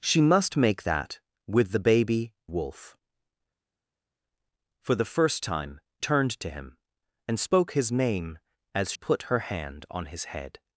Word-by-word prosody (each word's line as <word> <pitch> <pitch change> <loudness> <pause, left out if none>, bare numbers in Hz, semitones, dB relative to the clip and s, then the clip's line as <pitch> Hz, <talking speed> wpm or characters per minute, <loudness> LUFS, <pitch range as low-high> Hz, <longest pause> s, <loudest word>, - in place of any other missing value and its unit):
She 165 - +4
must 175 +3 +5
make 115 -7 +4
that, - - -2 0.3
with 105 -1 +2
the 110 - +1
baby 115 +1 +3
Wolf. 80 -5 -7 1.9
For - - +1
the 115 - -1
first 160 -4 +2
time 75 -3 -5 0.2
turned 140 -1 +2
to - - -6
him, 70 -4 -13 0.5
and 115 -1 -1
spoke 185 -2 +3
his 135 -5 +1
name 100 -11 -1 0.3
as - - -1
put - - -1
her - - +1
hand 75 -1 -8
on 90 -1 -7
his 80 +2 -8
head. 70 0 -11
110 Hz, 145 wpm, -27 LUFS, 80-130 Hz, 1.9 s, must